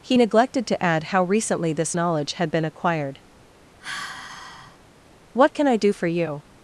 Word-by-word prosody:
(He 255 - +2
neglected 240 +2 +4
to 195 - -2
add 165 -3 +1
how 185 +2 +2
recently 190 -5 0
this 165 +3 -2
knowledge 170 -5 -1
had 175 -4 -3
been 160 -1 0
acquired.) 155 -4 -3 2.1
"What 280 +6 +4
can 295 -2 +2
I 240 - +4
do 205 -1 +3
for 175 -3 -3
you?" 165 -4 -3
175 Hz, 155 wpm, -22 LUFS, 160-220 Hz, 2.1 s, neglected